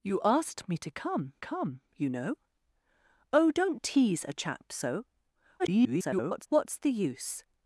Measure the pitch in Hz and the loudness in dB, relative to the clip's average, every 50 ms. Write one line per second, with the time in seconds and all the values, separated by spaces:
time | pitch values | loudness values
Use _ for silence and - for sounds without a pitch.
0 | _ 196 196 - - 208 240 311 320 - - - - - 170 - - 156 _ - | _ -2 -2 2 2 4 4 2 0 -2 -10 -12 -6 -6 -6 -6 -6 -10 _ -8
1 | - 339 381 - 143 135 _ _ - - 302 370 339 165 127 131 _ _ _ - | -6 -4 -2 -2 -4 -6 _ _ -10 -8 -6 -4 -4 -4 -6 -8 _ _ _ -4
2 | 147 135 127 123 127 190 302 _ _ _ _ _ _ _ _ _ _ _ _ _ | -4 -2 -2 -4 -4 -4 -6 _ _ _ _ _ _ _ _ _ _ _ _ _
3 | _ _ _ _ _ _ - 294 330 320 294 339 370 392 294 - - - - 277 | _ _ _ _ _ _ 4 6 6 6 4 4 2 0 0 -2 -6 2 4 4
4 | 262 214 175 - - - 143 - - 165 - - _ _ - - - 123 127 196 | 6 6 2 0 -4 -8 -8 -6 -6 -6 -6 -8 _ _ -10 -6 -4 -4 -4 -4
5 | 247 _ _ _ _ _ _ _ _ _ _ _ 370 170 185 220 240 226 247 185 | -8 _ _ _ _ _ _ _ _ _ _ _ -2 2 4 4 4 4 2 -2
6 | - - - 185 117 165 - - - _ 294 302 - - - - - 294 254 214 | -2 0 -2 -2 -2 -2 -6 -8 -4 _ 0 0 0 0 -8 -2 -2 -2 0 0
7 | 196 139 120 - - - - - - _ _ _ _ | -2 -2 -4 -6 -10 -10 -10 -12 -14 _ _ _ _